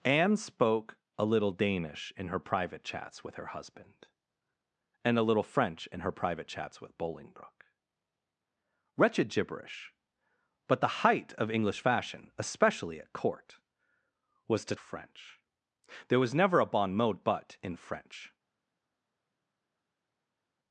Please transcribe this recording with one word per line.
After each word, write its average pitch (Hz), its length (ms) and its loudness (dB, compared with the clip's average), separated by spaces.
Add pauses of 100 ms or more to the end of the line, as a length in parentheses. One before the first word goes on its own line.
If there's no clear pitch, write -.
Anne 160 320 4
spoke 113 600 0 (220)
a 107 60 2
little 107 260 2
Danish 92 640 -2
in 92 140 -8
her 90 100 -4
private - 460 -4
chats - 360 -12
with - 140 -16
her - 120 -12
husband, - 600 -16 (960)
and 120 160 4
a 113 40 2
little 110 200 4
French 101 440 -2
in 90 120 -12
her 87 120 -2
private 82 360 -4
chats - 320 -10
with - 180 -18
Bolingbroke. 76 680 -10 (1300)
Wretched 165 320 4
gibberish; - 680 -6 (760)
but 127 100 4
the - 240 -2
height 214 300 2
of 110 180 -2
English 107 300 0
fashion, - 560 -2
especially 95 640 0
at - 100 -20
court, - 480 -6 (880)
was 110 160 0
to - 140 -6
French. - 640 -18 (640)
There 123 120 6
was 127 160 2
never 175 260 6
a 107 40 6
bon 98 300 0
mot 107 300 0
but - 360 -2
in 90 140 -6
French. - 580 -14 (2500)